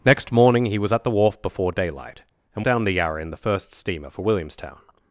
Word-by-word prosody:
Next 135 +1 +5
morning 120 0 +6
he 105 -2 -2
was 105 +1 -2
at 115 - +1
the 125 - -1
wharf 105 0 +2
before 90 -2 -3
daylight, 85 -8 -6 0.3
and 105 - -6
down 120 -1 +1
the 100 - +2
Yarra 85 -4 -1
in 80 +1 -9
the 75 - -12
first 100 -3 -3
steamer 75 -8 -6
for 95 - -12
Williamstown. 95 -6 -4
100 Hz, 225 wpm, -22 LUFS, 90-115 Hz, 0.3 s, morning